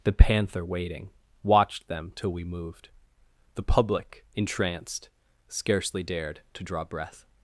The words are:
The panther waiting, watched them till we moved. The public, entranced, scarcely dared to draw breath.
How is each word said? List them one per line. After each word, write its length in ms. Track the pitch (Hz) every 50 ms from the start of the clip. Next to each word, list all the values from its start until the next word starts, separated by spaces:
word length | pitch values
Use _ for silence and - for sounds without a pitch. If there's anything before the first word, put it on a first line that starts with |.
| _
The 80 | 104
panther 540 | 98 - - - 107 107 104 92 - 92 87
waiting, 440 | 87 90 90 90 85 82 - - 101 _ _ _ _ _ _ -
watched 440 | 101 104 104 101 - - - _
them 260 | _ 85 80 80 87 -
till 140 | - - 98
we 140 | 85 87 87
moved. 440 | 87 87 87 85 82 82 - - - - - _ _ _ _ _ _ _ _ _ _ _
The 60 | -
public, 600 | 98 - - 123 117 104 104 85 - - - - _ _ _
entranced, 760 | 104 104 - - - 101 90 87 85 - - - - - - _ _ _ _ _ _ _ _
scarcely 540 | - - - - 101 95 - - - 95
dared 380 | 87 82 90 82 80 76 - - _ _ _
to 100 | - 95
draw 200 | - 87 80 80
breath. 420 | - - 78 78 - - - - _ _ _